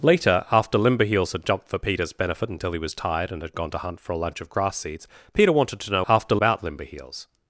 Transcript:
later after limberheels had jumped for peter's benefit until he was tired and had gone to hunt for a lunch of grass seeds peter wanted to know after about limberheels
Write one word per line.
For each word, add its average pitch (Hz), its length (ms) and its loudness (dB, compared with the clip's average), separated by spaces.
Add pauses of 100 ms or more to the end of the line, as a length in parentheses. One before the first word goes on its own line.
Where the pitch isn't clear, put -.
later 117 480 4
after 110 280 4
limberheels 107 540 2
had 95 120 -8
jumped 98 240 -2
for - 80 -4
peter's 87 340 -2
benefit 87 380 -4
until 90 220 -6
he 85 80 -6
was 80 160 -6
tired 87 360 -4
and 82 120 -8
had 82 100 -12
gone 85 160 -6
to 76 80 -8
hunt 85 220 -8
for - 140 -8
a 85 40 -4
lunch 82 240 -6
of 82 80 -14
grass 98 280 -2
seeds 78 300 -10 (260)
peter 202 180 4
wanted 139 280 2
to 104 120 -6
know 92 160 2
after 110 280 4
about 107 280 2
limberheels 71 640 -12 (240)